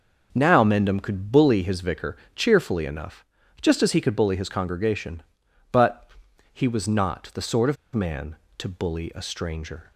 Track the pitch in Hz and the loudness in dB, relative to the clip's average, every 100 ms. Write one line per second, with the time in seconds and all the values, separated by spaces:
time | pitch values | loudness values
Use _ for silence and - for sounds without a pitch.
0 | _ _ _ 123 151 165 107 104 101 98 | _ _ _ 0 4 6 6 4 2 0
1 | - 98 101 139 151 107 90 92 90 80 | -4 -6 4 6 6 4 0 -4 -4 -4
2 | 73 - - - - 202 - 87 71 76 | -8 -10 -20 -4 0 0 0 -4 -4 -8
3 | 78 - _ _ _ - - 277 214 170 | -12 -16 _ _ _ -2 0 2 2 2
4 | 135 104 104 95 95 101 90 87 110 104 | 0 0 0 0 -4 -4 -4 -2 -2 -2
5 | - 82 _ _ _ _ _ 123 117 - | -8 -14 _ _ _ _ _ 4 4 2
6 | - - _ _ _ - 131 117 98 107 | -20 -20 _ _ _ -4 -2 0 0 0
7 | 95 - - - - 120 123 143 _ 113 | 0 -4 -12 -12 -4 0 0 -2 _ -4
8 | 90 71 78 80 _ - 104 90 90 82 | -4 -6 -10 -14 _ -12 -12 -6 -4 -4
9 | 82 - - - 85 80 80 76 - | -8 -10 -12 -8 -8 -8 -10 -14 -16